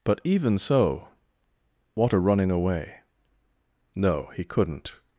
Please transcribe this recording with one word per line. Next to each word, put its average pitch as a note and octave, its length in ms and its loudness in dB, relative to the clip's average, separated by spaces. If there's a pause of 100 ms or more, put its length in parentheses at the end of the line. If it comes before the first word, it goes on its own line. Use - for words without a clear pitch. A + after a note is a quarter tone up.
But - 200 0
even E3 340 0
so, G2 520 0 (840)
what A#2 200 0
a G#2 60 2
running F#2+ 320 2
away. F2 500 -4 (920)
No, F2 420 -2
he F2+ 80 -8
couldn't. E2 500 -4 (240)